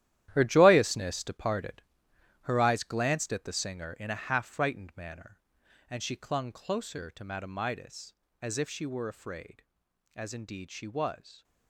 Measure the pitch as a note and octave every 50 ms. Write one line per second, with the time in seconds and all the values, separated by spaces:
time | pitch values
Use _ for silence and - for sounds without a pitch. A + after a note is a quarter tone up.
0 | _ _ _ _ _ - - C#3+ C3 A#2 - D3+ F3 G3 F#3+ D3 G#2+ - - A#2
1 | F#2+ F2+ - - - - - - - A2+ G#2+ G2+ - - - - _ _ _ _
2 | _ _ _ _ _ _ _ _ _ - B2 A#2+ A#2+ A#2+ A#2 A2+ - _ - A2+
3 | A#2+ C3+ D#3 D#3 - - A2+ G2 _ - - - - G2+ F#2+ F2 E2 D#2+ E2+ -
4 | G#2 G#2+ G#2+ G2+ - - C3 B2+ A#2 - - - C#3+ C#3+ - - G2 F2+ _ -
5 | E2+ E2 D#2+ E2 D#2+ - G2+ _ _ _ _ _ _ _ - _ _ _ B2 A#2+
6 | - - B2 - - - D3 C#3 C3 A#2+ - - - - G3 A3+ A3+ - - -
7 | E2+ E2 - - G#2 G2 G2 F#2+ F#2+ F#2+ F#2+ F#2+ G#2+ B2 A#2 - - - - -
8 | - - _ _ _ _ _ _ - A#2 G#2 C3 D3 - - - D#3 C#3 B2+ B2
9 | A#2 A2 - - - - F2+ D#2+ - - - - _ _ _ _ _ _ _ _
10 | _ _ _ A#2+ A2 G#2+ A2+ A#2 A2 - G#2 F#2 F#2 - - - - G#2+ A2 D3
11 | D#3 A#2+ - - _ - - - _ _ _ _ _